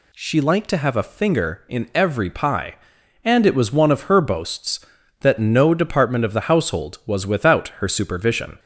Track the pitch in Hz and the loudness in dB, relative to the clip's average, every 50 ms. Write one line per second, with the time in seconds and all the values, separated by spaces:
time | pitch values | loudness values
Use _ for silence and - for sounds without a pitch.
0 | _ _ _ - - - - 156 139 147 175 208 220 - 208 160 135 143 123 110 | _ _ _ -14 -10 -2 -2 0 2 2 0 0 0 -2 -4 -2 -2 -2 -2 -2
1 | 95 - - - 208 214 170 113 85 80 78 - _ - 120 120 117 - _ 160 | -4 -4 -6 -4 -2 0 0 0 -2 -4 -6 -10 _ -8 -6 -6 -6 -2 _ 0
2 | 190 175 143 117 101 87 - - - 147 127 87 - 85 - _ _ _ _ _ | 0 0 0 -2 -4 -4 -4 -4 -4 -2 -2 -4 -6 -8 -14 _ _ _ _ _
3 | _ _ _ _ _ 226 240 247 214 196 - 131 120 104 131 151 156 - - - | _ _ _ _ _ 2 2 4 4 4 4 2 0 0 2 2 4 4 2 0
4 | - - 196 196 156 107 92 82 85 - - - - - - - - _ _ _ | 0 2 2 2 2 2 -4 -4 -6 -10 -12 -10 -8 -10 -10 -10 -12 _ _ _
5 | _ _ _ _ - 139 - - 110 107 113 127 143 160 170 165 170 160 - 139 | _ _ _ _ 2 2 2 4 2 2 4 4 4 4 4 2 -2 -2 2 2
6 | 131 117 123 120 117 101 98 107 - - 165 165 151 - - 85 73 80 - - | 2 2 2 -2 -2 -2 -2 -4 0 2 0 0 2 -2 -4 -6 -6 -8 -12 -14
7 | _ - 104 98 95 98 104 101 - 160 151 95 - - - - - 95 - - | _ -4 -4 -4 -2 -2 -2 2 4 2 2 2 0 -8 -8 -6 -6 -4 -2 -4
8 | 101 - 92 87 98 117 110 - - 64 - - _ | -4 -4 -4 -2 0 -2 -2 -2 -8 -10 -16 -20 _